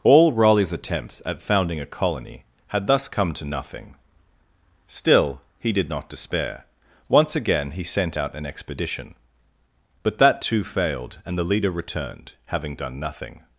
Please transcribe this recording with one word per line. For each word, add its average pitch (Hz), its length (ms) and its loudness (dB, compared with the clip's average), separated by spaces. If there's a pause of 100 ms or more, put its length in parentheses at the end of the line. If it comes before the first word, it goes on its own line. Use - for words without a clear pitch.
All 151 300 8
Raleigh's 107 400 4
attempts 78 520 -6
at 82 160 -6
founding 90 380 0
a 71 60 -4
colony 62 600 -4 (240)
had 101 180 -4
thus 135 220 2
come 92 240 0
to 78 120 -8
nothing. 67 500 -8 (920)
Still 80 540 2 (180)
he 113 140 -2
did 90 180 0
not 73 180 -6
despair. 71 580 -6 (420)
Once 151 280 4
again 82 360 0
he 90 120 -6
sent 85 340 -2
out 73 200 -4
an 76 100 -8
expedition. 71 680 -8 (880)
But 107 140 -2
that 139 240 6
too 107 220 0
failed 71 640 -4
and 90 140 -4
the 87 40 0
leader 98 280 0
returned 78 640 -8 (140)
having 76 280 -4
done 65 240 -8
nothing. 71 420 -10 (180)